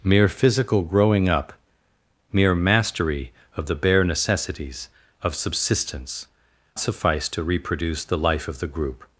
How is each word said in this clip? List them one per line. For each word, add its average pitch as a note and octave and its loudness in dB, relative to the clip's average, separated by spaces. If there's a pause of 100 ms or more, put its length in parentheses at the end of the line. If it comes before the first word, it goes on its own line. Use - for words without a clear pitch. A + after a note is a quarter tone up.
Mere G2 6
physical A#2 2
growing G2 4
up, D#2 0 (760)
mere F#2+ 4
mastery F2 0 (240)
of D2 -6
the E2 -2
bare F#2 2
necessities E2 -4 (320)
of D#2 -4
subsistence - -6 (520)
suffice D#2+ -2
to E2+ -6
reproduce E2 -4
the - -2
life D#2 0
of D2 -8
the F2 -6
group. C#2 -6 (160)